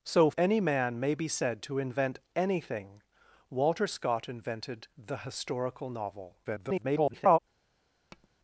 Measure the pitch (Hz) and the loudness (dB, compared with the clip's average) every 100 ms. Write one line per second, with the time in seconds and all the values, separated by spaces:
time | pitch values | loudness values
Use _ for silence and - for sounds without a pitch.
0 | - 185 156 - 180 220 170 139 123 117 | 2 6 6 6 4 4 2 2 0 0
1 | 135 147 160 - 131 110 - 139 135 123 | -2 -2 -4 -2 -2 -2 -4 -2 -2 0
2 | 135 127 _ 165 190 180 - 113 98 104 | -2 -2 _ -2 0 0 -2 -8 -8 -20
3 | _ _ - - _ 127 147 165 208 - | _ _ -20 -20 _ 2 2 2 -4 -2
4 | 131 117 - 120 113 113 120 113 - - | -2 -2 -4 -8 -6 -6 -8 -12 -12 -20
5 | 104 123 127 - - 127 127 - 131 117 | -10 -8 -8 -10 -6 -4 -4 -6 -8 -6
6 | 104 101 92 _ - 107 95 185 120 147 | -8 -8 -16 _ -8 -6 -4 -4 0 2
7 | 143 117 196 165 _ _ _ _ _ _ | 2 4 6 6 _ _ _ _ _ _
8 | _ - _ _ | _ -20 _ _